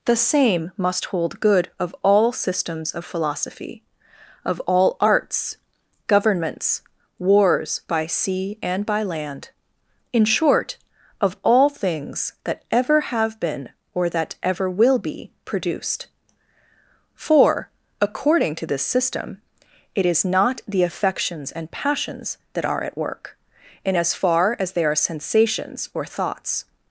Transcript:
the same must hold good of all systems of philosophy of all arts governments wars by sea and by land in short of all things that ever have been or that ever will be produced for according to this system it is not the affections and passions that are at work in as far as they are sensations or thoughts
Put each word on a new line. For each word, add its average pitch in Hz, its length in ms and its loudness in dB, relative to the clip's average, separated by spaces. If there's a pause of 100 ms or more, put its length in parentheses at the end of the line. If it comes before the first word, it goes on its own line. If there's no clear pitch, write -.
the 240 100 4
same 214 600 2
must 180 280 -2
hold 170 340 -2
good 196 300 2 (100)
of 180 240 -4
all 208 280 4
systems 165 640 -4
of 170 120 -8
philosophy - 800 -6 (600)
of 180 180 -2
all 185 380 4
arts - 580 0 (500)
governments 196 720 0 (380)
wars 180 680 2
by 160 200 -2
sea 190 560 -4
and 185 200 -4
by 214 200 -2
land 151 460 -6 (600)
in 110 140 4
short 247 520 2 (440)
of 190 220 0
all 254 260 6
things 175 640 -6 (120)
that - 260 -4
ever 254 300 4
have 226 380 -4
been 139 300 -4 (240)
or 180 160 0
that 170 320 -2
ever 185 300 0
will 240 260 4
be - 360 -6 (120)
produced - 640 -4 (1040)
for - 560 4 (320)
according 208 540 0
to 165 120 -6
this 139 160 -2
system - 560 -4 (540)
it 185 140 0
is 175 180 0
not 190 420 2
the 196 140 0
affections 175 720 -2
and 160 180 -10
passions - 680 -6 (140)
that 165 120 -4
are - 180 -2
at - 140 -8
work - 400 -8 (480)
in 190 100 0
as 170 200 0
far 180 420 2
as 185 140 -4
they 170 120 -2
are 151 120 0
sensations - 1000 0
or 160 140 -4
thoughts - 580 -6 (240)